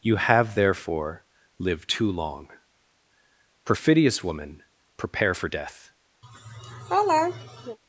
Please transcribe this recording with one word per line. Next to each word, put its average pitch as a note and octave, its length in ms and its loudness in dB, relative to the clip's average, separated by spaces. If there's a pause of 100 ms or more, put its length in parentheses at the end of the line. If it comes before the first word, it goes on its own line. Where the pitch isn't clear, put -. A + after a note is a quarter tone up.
You A2+ 120 4
have, A2+ 400 4
therefore; F2 680 0 (340)
lived F2+ 280 -4
too G#2+ 240 0
long. D#2 360 -6 (1160)
Perfidious D#3 580 4
woman, D#2 400 -8 (340)
prepare - 380 0
for - 120 -6
death." - 460 -10 (2000)